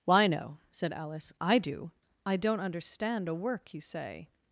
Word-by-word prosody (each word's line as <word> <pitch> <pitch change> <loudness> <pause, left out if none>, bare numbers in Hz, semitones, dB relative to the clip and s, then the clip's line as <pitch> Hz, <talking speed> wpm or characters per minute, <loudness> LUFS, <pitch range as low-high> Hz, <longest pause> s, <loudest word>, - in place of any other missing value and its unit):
"Why, 190 +4 +9
no," 155 -3 -1
said 170 -3 -2
Alice, 155 -1 -7
"I 235 +4 +7
do. 160 - -4 0.3
I 195 0 +3
don't 220 +3 +2
understand 190 +3 -3
a 165 - 0
work 220 +4 -4
you 155 - -9
say." - - -7
180 Hz, 175 wpm, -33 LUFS, 160-210 Hz, 0.3 s, Why